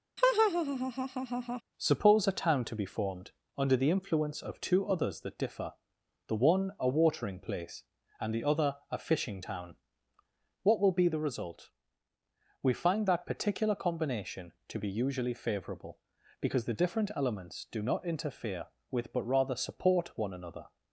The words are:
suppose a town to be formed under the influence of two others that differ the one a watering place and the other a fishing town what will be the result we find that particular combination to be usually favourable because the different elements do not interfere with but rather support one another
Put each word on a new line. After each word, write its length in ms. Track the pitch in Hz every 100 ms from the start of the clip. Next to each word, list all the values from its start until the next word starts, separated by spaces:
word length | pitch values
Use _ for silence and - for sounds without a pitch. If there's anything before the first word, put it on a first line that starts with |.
| _ - 508 427 440 339 285 262 254 247 262 - 262 247 247 247 _ _
suppose 500 | - 143 208 214 196
a 60 |
town 300 | 190 175 139
to 100 | 120
be 100 | 110
formed 480 | 98 - 98 92 - _ _ -
under 180 | 139
the 160 | 131 135
influence 500 | 190 - 156 151 -
of 220 | - -
two 260 | - 185 208
others 340 | 180 117 87
that 180 | 98 -
differ 340 | 131 - 85 - _ _ _ _ -
the 80 |
one 400 | 110 135 190 190 -
a 80 | 127
watering 520 | 139 165 - 107 92
place 460 | - 95 82 - _ _ _ _
and 160 | 110
the 100 | 113
other 320 | 139 147 143 139 _
a 80 | 123
fishing 420 | - 156 - 98
town 360 | - 95 87 - _ _ _ _ _ _ _ _
what 160 | 175 170
will 120 | 196
be 160 | 175 175
the 120 | 151
result 500 | 151 - 90 - - _ _ _ _ _ _ _ _ _
we 100 | 135
find 340 | 123 175 208 196
that 200 | 175 -
particular 480 | - - - 214
combination 800 | 202 175 165 151 117 95 - 87 _ -
to 120 | 107
be 100 | 98
usually 440 | 101 131 131 123
favourable 680 | 120 120 101 - 92 82 - _ _ _ _
because 240 | - 127
the 80 | 113
different 380 | 107 175 226 208
elements 500 | - 135 101 90 -
do 160 | - 113
not 240 | 107 170
interfere 640 | 175 160 147 - 110 90 - _ _
with 220 | 123 117
but 100 | 127
rather 320 | 110 135 131
support 640 | 131 - - 185 185 - -
one 160 | 101
another 340 | 90 87 - - _ _